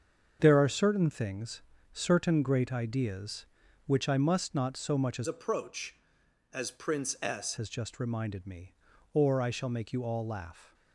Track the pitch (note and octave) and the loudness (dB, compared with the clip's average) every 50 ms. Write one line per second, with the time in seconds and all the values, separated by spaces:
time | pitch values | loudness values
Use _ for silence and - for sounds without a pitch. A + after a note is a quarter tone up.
0 | _ _ _ _ _ _ _ _ - D3+ D3 C#3+ C#3+ C3 - - G3+ G3+ G#3 G3+ | _ _ _ _ _ _ _ _ 8 8 8 8 6 4 2 2 2 2 4 4
1 | E3+ D3+ - - A#2+ G2 F#2+ G2 A2+ - - - - - - - _ _ - - | 2 0 0 -2 -6 -6 -4 -8 -8 -10 -12 -16 -18 -20 -20 -20 _ _ -12 -8
2 | - - F3 E3+ - F3 E3 D3+ C3+ C3 C3+ B2+ B2 - B2+ A#2+ A#2 A2+ A2+ C3+ | 2 4 4 4 4 4 2 2 4 2 2 2 2 0 -2 -4 -4 -4 -2 -2
3 | B2+ G#2+ F#2+ F#2+ G2+ - - - - _ _ _ _ _ _ _ _ - C#3 C3+ | -2 -2 -4 -8 -10 -10 -12 -14 -16 _ _ _ _ _ _ _ _ 0 2 2
4 | - - C#3 C3+ C#3 D#3+ F3+ F#3 - - - D3 B2+ C3 C3 - - - D3 C#3 | 2 2 2 2 4 2 2 0 -2 -2 -2 -2 -2 -2 -4 -8 -4 -2 0 0
5 | C3 B2 - - A#2 E3 D#3+ - - - A3 D3+ - A#2+ - - - - _ _ | 0 0 -2 -4 -6 -6 -6 -6 -4 -4 -2 -2 -4 -8 -10 -12 -12 -12 _ _
6 | _ _ _ _ _ _ _ _ _ _ - C3 B2 - - _ - - D#3 C#3+ | _ _ _ _ _ _ _ _ _ _ -8 -8 -8 -8 -10 _ -4 -2 -2 -2
7 | C3+ - - - - - B2+ G#2 G2 - - - A2+ - - A#2+ A2 - - - | -2 -6 -6 -4 -4 -4 -4 -4 -8 -8 -6 -6 -8 -6 -6 -8 -8 -8 -6 -6
8 | B2+ A#2 A2+ A2 A2 G#2+ G2+ G2 F2+ G2 F#2 E2+ F2+ F#2+ _ _ _ _ _ _ | -6 -4 -4 -4 -4 -6 -6 -8 -10 -12 -14 -14 -16 -18 _ _ _ _ _ _
9 | _ _ _ D3+ D3 C#3 C3+ C3 B2 A#2+ A#2 - C3+ B2+ A#2+ A#2 A2 - - B2 | _ _ _ 4 4 4 4 2 0 -2 -2 -4 -4 -4 -4 -4 -6 -4 -6 -4
10 | B2 A#2 A#2 A2+ A2+ A2 G#2+ G2 F2 E2+ E2 - - - _ _ _ _ | -4 -4 -4 -4 -4 -6 -6 -8 -10 -12 -16 -20 -20 -20 _ _ _ _